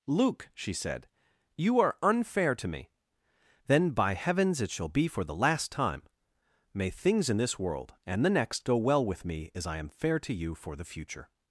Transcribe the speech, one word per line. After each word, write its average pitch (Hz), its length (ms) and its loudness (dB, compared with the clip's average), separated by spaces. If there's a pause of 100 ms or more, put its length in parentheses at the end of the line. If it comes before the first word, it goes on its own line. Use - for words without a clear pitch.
"Luke," 208 460 2
she - 200 -6
said, 67 340 -6 (500)
"you 226 220 4
are 180 240 2
unfair 202 520 2
to - 120 -6
me." 78 220 -6 (760)
"Then 160 240 4
by 101 220 2
heavens 175 480 0
it 101 80 0
shall 82 200 -4
be 151 180 2
for 107 160 -4
the 73 120 -6
last 147 360 0
time. 101 320 -2 (720)
May 95 160 -2
things 185 400 0
in 104 80 2
this 120 200 0
world 78 380 -6 (100)
and 92 180 0
the 180 60 4
next 160 340 0
go 123 140 2
well 131 280 2
with 92 200 -4
me 80 300 -6
as 87 100 -6
I 80 120 -4
am 76 120 -8
fair 160 300 -2
to 147 140 -6
you 82 200 -4
for 78 220 -10
the 82 100 -10
future!" - 440 -12 (220)